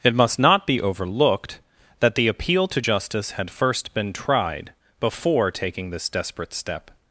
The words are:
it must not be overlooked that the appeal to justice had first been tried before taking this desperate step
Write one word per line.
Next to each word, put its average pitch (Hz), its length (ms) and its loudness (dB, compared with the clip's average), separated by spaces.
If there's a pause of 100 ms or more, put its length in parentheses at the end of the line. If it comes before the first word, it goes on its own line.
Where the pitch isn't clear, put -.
it 120 120 4
must 120 240 4
not 170 260 6
be 131 160 0
overlooked 98 800 0 (380)
that 117 160 4
the 117 120 2
appeal 180 400 0
to 143 140 -2
justice 107 520 -2
had 92 200 -6
first - 460 -2
been 104 180 -4
tried 90 600 -2 (280)
before 117 500 0
taking 92 400 -6
this 87 180 -8
desperate - 440 -6
step - 380 -10 (200)